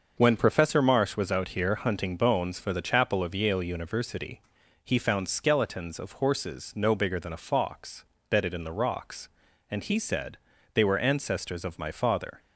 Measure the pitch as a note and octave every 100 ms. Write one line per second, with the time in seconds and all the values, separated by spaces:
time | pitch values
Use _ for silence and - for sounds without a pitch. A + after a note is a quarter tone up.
0 | _ - A#2+ A2+ A2+ - D3+ D#3 C3 B2+
1 | G2+ - G2 F#2+ F#2 - F#2 G#2 B2 G2+
2 | F#2+ F2+ A#2+ G2+ F2+ F2+ - F2+ - B2+
3 | B2+ G2 F2 F#2+ G#2+ F#2+ F2 E2+ E2 A2+
4 | A#2 F2+ - - _ _ _ _ - B2
5 | - G2+ F#2 - D3 D3 A#2 - E2+ E2
6 | F#2 - C3+ C#3 F2+ C2 - G#2+ G#2 G#2
7 | G2 F2+ E2+ D#2+ - C#3 F#2+ - - -
8 | _ _ _ G#2+ F2+ E2+ D#2+ F2 B2 F#2+
9 | - - - _ _ _ _ G#2 - G#3
10 | - D2+ C2 - _ _ _ - G#2 F#2+
11 | B2 C#3+ - F#2 - F2 F2+ E2+ D#2 -
12 | B2 F#2 D2+ - _